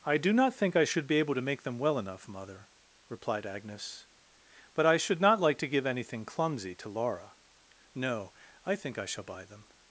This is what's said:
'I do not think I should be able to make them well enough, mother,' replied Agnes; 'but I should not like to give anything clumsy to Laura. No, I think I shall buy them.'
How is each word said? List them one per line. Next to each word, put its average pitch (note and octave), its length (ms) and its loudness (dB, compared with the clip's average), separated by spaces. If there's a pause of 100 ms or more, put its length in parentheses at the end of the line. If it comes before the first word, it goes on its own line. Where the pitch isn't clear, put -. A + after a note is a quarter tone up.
'I D3+ 140 2
do E3+ 160 2
not B3+ 200 4
think F#3 220 0
I E3 80 8
should D3+ 220 0
be D3+ 140 4
able D3 160 2
to B2+ 60 0
make C3+ 220 -4
them B2 140 -6
well C#3+ 220 2
enough, F#2+ 280 -8
mother,' G2 420 -14 (380)
replied A2 380 -4
Agnes; G#2 640 -12 (680)
'but D#3 120 2
I D#3+ 120 8
should E3 240 0
not G#3 180 6
like D#3 200 4
to D#3 80 -4
give C3+ 180 0
anything B2 400 -4
clumsy B2 500 -4
to - 140 -14
Laura. G2+ 440 -4 (600)
No, A#2+ 400 -4 (320)
I F#3+ 100 0
think C#3 220 -8
I G#2 80 -6
shall - 180 -8
buy F#2 220 -12
them.' G#2 200 -20 (240)